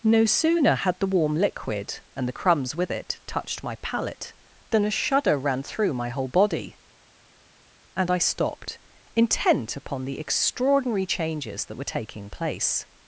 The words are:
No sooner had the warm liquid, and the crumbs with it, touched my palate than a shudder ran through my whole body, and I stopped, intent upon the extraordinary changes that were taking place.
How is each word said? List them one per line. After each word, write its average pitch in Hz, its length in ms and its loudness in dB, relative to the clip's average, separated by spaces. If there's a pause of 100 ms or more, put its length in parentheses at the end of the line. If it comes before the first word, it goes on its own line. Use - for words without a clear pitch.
No 220 220 6
sooner 311 500 4
had 180 240 -2
the 196 60 2
warm 165 300 2
liquid, 113 640 -2 (160)
and 127 120 -2
the 123 60 -4
crumbs 151 420 0
with 175 160 -2
it, - 360 -6
touched - 360 -6
my 120 140 -6
palate - 580 -6 (360)
than 208 160 4
a 208 40 0
shudder 208 480 2
ran 131 240 0
through 190 320 0
my 123 160 -2
whole 131 180 -4
body, 160 500 2 (1200)
and 180 140 0
I 180 80 2
stopped, - 600 -4 (380)
intent 226 600 2
upon 131 280 -4
the 135 160 -4
extraordinary 254 840 0
changes 156 580 -4
that - 120 -10
were 120 80 -6
taking 107 460 -6
place. - 560 -4 (220)